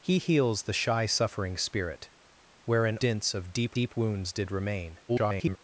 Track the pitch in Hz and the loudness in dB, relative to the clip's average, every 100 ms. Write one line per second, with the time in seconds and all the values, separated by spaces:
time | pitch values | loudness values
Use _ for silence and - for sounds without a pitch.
0 | - 185 - 156 123 104 - 101 - 113 | 2 0 4 4 4 0 -2 -2 0 2
1 | 113 - 113 - 95 92 - 110 87 71 | 2 2 0 0 -4 -4 -2 -2 -4 -8
2 | - - - - - - - 117 113 110 | -16 -20 -20 -20 -20 -12 0 2 2 2
3 | 123 110 - 101 90 117 117 123 120 - | 0 0 -2 -4 -4 -2 0 0 -2 0
4 | 113 101 90 - 98 98 98 101 85 82 | 0 0 -4 -4 -2 -2 -2 -4 -8 -14
5 | - 120 104 98 107 92 | -4 0 2 0 -2 -2